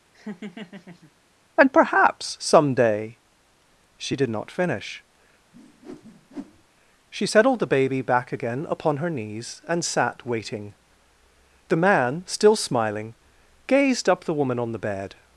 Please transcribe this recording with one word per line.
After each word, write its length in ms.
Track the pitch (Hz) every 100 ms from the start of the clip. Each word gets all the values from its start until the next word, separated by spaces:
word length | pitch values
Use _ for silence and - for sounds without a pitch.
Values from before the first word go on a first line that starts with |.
| _ _ 220 196 208 - 196 190 185 170 156 _ _ _ _ -
"And 160 | 277
perhaps, 640 | 330 240 392 370 - - -
some 360 | - 180 147
day" 440 | 127 117 107 110 - _ _ _ _ _ _ _ _
She 200 | - 139
did 120 | 127
not 220 | 107 -
finish. 540 | - 180 107 - - _ _ _ _ _ - - _ - 359 - - _ - - _ _ _ _ _ _
She 160 | -
settled 340 | 202 208 233 240
the 80 | 143
baby 340 | 139 135 131
back 320 | 123 123 123
again 340 | 127 117 123 165
upon 280 | - 160 147
her 120 | 175
knees 520 | 147 107 104 117 - -
and 160 | 170
sat, 420 | - 156 123 - 117
waiting. 460 | 113 101 113 104 - _ _ _ _ _ _ _ _ _
The 80 | 165
man, 460 | 185 180 123 156 185
still 280 | - 208
smiling, 600 | 220 - 127 110 104 110 - _ _ _ _ -
gazed 420 | 269 277 240 -
up 160 | 180
the 80 | -
woman 260 | 147 131 123
on 140 | 117
the 60 | 113
bed. 360 | 107 98 98 - _